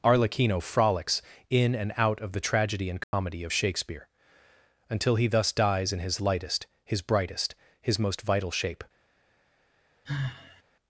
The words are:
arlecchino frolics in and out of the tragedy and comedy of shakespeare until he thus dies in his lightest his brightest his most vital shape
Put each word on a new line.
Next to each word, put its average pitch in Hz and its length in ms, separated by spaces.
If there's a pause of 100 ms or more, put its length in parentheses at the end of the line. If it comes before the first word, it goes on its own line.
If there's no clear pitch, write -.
arlecchino 117 580
frolics 101 600 (280)
in 123 260
and 107 220
out 110 240
of 101 120
the 98 80
tragedy 104 480
and 90 100
comedy 90 440
of 82 100
shakespeare - 560 (800)
until 117 260
he 117 120
thus 110 240
dies 98 420
in 92 60
his 92 220
lightest 95 460 (180)
his 104 160
brightest - 540 (260)
his 107 180
most 104 220
vital 98 300
shape - 320 (2000)